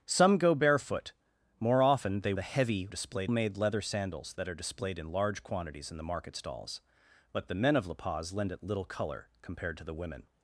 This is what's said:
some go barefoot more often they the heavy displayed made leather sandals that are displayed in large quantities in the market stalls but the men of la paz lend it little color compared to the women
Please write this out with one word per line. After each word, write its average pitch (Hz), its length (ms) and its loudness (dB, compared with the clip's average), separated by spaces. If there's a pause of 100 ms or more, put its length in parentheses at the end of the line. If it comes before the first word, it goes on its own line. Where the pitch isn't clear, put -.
some 190 320 8
go 170 180 6
barefoot 147 580 2 (460)
more 123 220 6
often 131 400 4
they 101 120 0
the 92 100 -2
heavy 104 460 0
displayed 95 440 -4
made 110 280 0
leather 107 240 2
sandals 95 520 -4
that 90 160 -6
are 87 60 -4
displayed 90 440 -6
in 80 140 -8
large 101 320 -2
quantities 78 480 -8
in 82 60 -10
the 78 60 -8
market 82 320 -6
stalls 60 440 -10 (520)
but 101 160 -6
the 90 60 -4
men 131 220 2
of 104 100 0
la 82 80 -8
paz 82 380 -6
lend 98 200 -2
it - 120 -12
little 98 200 -2
color 71 440 -6 (140)
compared 85 360 -8
to 80 60 -16
the 80 100 -8
women 78 300 -8 (200)